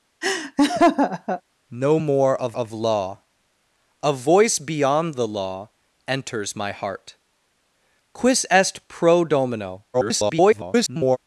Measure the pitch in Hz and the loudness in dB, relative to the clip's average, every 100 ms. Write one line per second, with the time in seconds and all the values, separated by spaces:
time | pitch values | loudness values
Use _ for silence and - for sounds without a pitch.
0 | _ _ 359 381 285 - 294 349 330 320 | _ _ -4 -4 -4 0 0 4 2 4
1 | 233 185 - 185 _ _ _ 120 139 156 | -2 -4 -8 -8 _ _ _ -4 2 2
2 | 151 139 135 135 127 120 117 110 113 107 | 2 2 2 2 -4 -6 -8 -4 -2 -2
3 | 95 98 _ _ _ _ _ _ _ _ | -4 -10 _ _ _ _ _ _ _ _
4 | 147 135 123 185 226 - 139 156 135 147 | -2 -2 4 4 4 0 -4 -2 2 2
5 | 170 131 113 104 95 95 104 _ _ _ | -2 -4 -4 -4 -6 -8 -14 _ _ _
6 | - 135 131 113 101 107 101 98 104 95 | -6 -6 -6 -8 -8 -8 -8 -6 -8 -10
7 | - _ _ _ _ _ _ _ _ _ | -16 _ _ _ _ _ _ _ _ _
8 | _ - 240 262 - 190 185 - _ - | _ -2 0 0 2 2 2 -6 _ 0
9 | 170 175 170 143 131 110 95 92 _ 127 | 4 4 2 0 0 -6 -8 -12 _ -2
10 | 113 117 104 165 196 107 90 240 220 135 | -2 0 0 4 4 2 0 -2 -2 -2
11 | 131 127 | 0 0